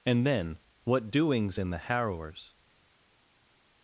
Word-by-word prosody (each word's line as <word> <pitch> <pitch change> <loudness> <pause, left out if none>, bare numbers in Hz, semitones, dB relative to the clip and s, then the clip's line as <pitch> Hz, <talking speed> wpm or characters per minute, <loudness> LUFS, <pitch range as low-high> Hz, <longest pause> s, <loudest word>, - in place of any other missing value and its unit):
And 120 0 +4
then 100 - +1 0.3
what 120 -3 +1
doings 125 - +2
in 90 -3 -2
the 85 - -5
harrowers! 100 -11 -3
115 Hz, 110 wpm, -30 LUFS, 90-125 Hz, 0.3 s, And